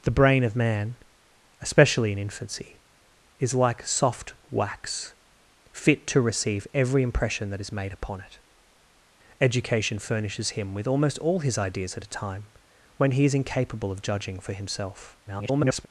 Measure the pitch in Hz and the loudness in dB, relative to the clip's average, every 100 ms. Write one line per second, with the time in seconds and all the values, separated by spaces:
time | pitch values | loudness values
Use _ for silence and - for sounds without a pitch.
0 | - 120 135 135 120 117 117 107 107 120 | 2 6 6 6 2 2 0 0 -4 -8
1 | - _ _ _ _ _ - - 143 - | -18 _ _ _ _ _ 2 8 8 6
2 | 110 101 101 - 107 - - - _ _ | 0 0 -6 -8 -10 -10 -14 -20 _ _
3 | _ _ _ _ 123 127 123 117 - - | _ _ _ _ 0 4 2 2 -4 2
4 | 131 - - - _ 117 101 - - - | 2 0 -12 -18 _ -2 -2 -4 -10 -10
5 | - - _ _ _ _ _ - - 143 | -10 -18 _ _ _ _ _ 0 2 2
6 | - 143 117 - - 104 - 143 127 139 | 2 2 2 0 -2 -4 -2 -2 2 2
7 | 127 - 120 - 101 98 98 107 98 95 | 2 0 -2 -4 -6 -8 -8 -6 -8 -8
8 | - 95 - - _ _ _ _ _ _ | -8 -8 -12 -20 _ _ _ _ _ _
9 | _ _ - - 131 120 - 113 - 107 | _ _ -20 2 2 2 0 -2 0 -6
10 | - 110 104 - 104 - 98 98 113 139 | -4 -4 -2 -4 -6 -4 -6 -4 -2 2
11 | 147 - 156 185 143 110 98 98 92 - | 0 0 -2 0 0 -2 -2 -4 -6 -8
12 | - - 104 95 104 - _ _ _ - | -10 -8 -8 -8 -12 -20 _ _ _ 0
13 | 139 131 143 135 131 131 123 113 101 95 | 2 4 4 4 0 -2 -2 -4 -6 -4
14 | - 101 - 92 - 98 98 - 98 - | -4 -4 -4 -10 -8 -8 -8 -6 -8 -10
15 | - - - 98 101 139 135 - - | -20 -20 -12 -8 0 2 2 0 -6